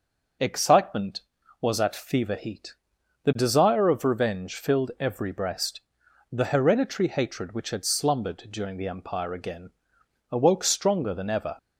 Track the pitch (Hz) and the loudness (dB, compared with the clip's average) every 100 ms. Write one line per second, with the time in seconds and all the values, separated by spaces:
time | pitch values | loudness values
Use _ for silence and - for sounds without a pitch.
0 | _ _ _ _ 127 - - 160 - 113 | _ _ _ _ -2 -2 6 6 6 -6
1 | 98 - _ _ _ _ 120 107 107 - | -6 -10 _ _ _ _ -2 0 0 -2
2 | - 135 107 98 110 95 - - _ _ | -4 -2 -2 -4 -6 -12 -18 -20 _ _
3 | _ _ - 117 123 131 190 226 190 135 | _ _ -2 2 2 6 6 6 2 2
4 | 135 113 117 95 92 - - 139 131 - | 0 2 0 0 -8 -6 0 0 0 -4
5 | 135 - 101 90 92 85 - - _ _ | -6 -4 -6 -4 -4 -4 -8 -8 _ _
6 | _ _ _ 120 - 139 139 233 262 - | _ _ _ -4 0 4 4 2 0 0
7 | 180 - 120 - 90 113 - 107 - - | -2 0 -4 -4 -8 -8 -6 -6 -4 0
8 | 143 135 95 87 107 107 98 95 95 90 | 0 0 -4 -8 -12 -8 -6 -4 -6 -6
9 | - 92 87 90 90 87 92 _ _ _ | -8 -6 -6 -6 -10 -12 -16 _ _ _
10 | _ _ _ 123 147 185 - - 196 202 | _ _ _ 2 4 4 0 0 2 2
11 | 113 90 95 107 - - _ | -2 -4 -2 -2 -4 -12 _